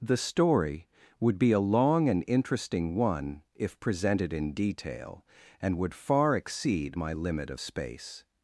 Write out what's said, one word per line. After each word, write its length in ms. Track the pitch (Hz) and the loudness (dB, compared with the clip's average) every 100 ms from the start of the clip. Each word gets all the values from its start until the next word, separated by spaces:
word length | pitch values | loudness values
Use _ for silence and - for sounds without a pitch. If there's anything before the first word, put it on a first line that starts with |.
The 160 | 117 127 | 2 0
story 680 | - - 170 135 78 76 - _ _ _ | 0 2 4 4 2 -6 -12 _ _ _
would 180 | 117 95 | 0 4
be 140 | 123 | 4
a 80 | 104 | 4
long 500 | 101 110 135 165 147 | 4 4 4 4 4
and 140 | 90 - | 2 2
interesting 680 | 127 - 131 - 90 82 | 0 0 -4 -2 -2 -2
one 480 | 90 117 78 71 71 _ | 0 0 0 -4 -10 _
if 240 | - 101 - | -6 -6 -4
presented 540 | 123 87 98 101 87 | -4 -2 0 0 0
in 200 | 80 76 | -2 -4
detail, 720 | 71 101 - 78 60 60 - _ - - _ | -2 -4 -4 -10 -10 -12 -16 _ -20 -20 _
and 160 | 95 87 | -2 0
would 160 | 92 | -2
far 420 | - - 143 151 | -4 0 2 4
exceed 640 | 120 - - 151 90 73 | 2 -2 -4 0 0 -2
my 180 | 87 80 | -4 -4
limit 380 | 80 87 78 69 | -2 -2 -2 -4
of 100 | 65 | -10
space. 680 | - - 64 60 - - _ _ | -10 -8 -8 -10 -16 -18 _ _